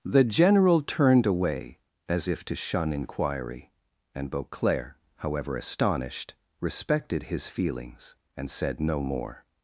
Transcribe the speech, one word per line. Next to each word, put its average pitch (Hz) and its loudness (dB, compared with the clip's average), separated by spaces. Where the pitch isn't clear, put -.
The 131 6
general 175 6
turned 131 4
away 78 -2
as 87 0
if 87 -2
to 85 -4
shun 80 -2
inquiry, 67 -4
and 69 -6
Beauclerc, 69 -4
however 71 -4
astonished, 65 -4
respected 87 -2
his 78 -6
feelings, 62 -6
and 71 -8
said 69 -4
no 78 0
more. 62 -6